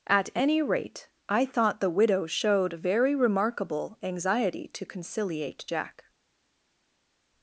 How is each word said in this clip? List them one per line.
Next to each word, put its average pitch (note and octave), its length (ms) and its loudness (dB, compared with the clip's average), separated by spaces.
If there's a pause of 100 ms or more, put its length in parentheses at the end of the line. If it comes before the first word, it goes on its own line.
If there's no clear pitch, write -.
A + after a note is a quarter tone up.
At G3 280 2
any D4+ 260 2
rate, G#3+ 480 -2 (200)
I A3+ 160 2
thought A3+ 340 0
the F#3+ 100 2
widow F#3+ 360 2
showed F#3+ 480 2
very G#3 420 2
remarkable G3+ 880 0
anxiety F#3 720 -2
to - 120 -8
conciliate E3+ 800 -6
Jack. - 400 -6 (1400)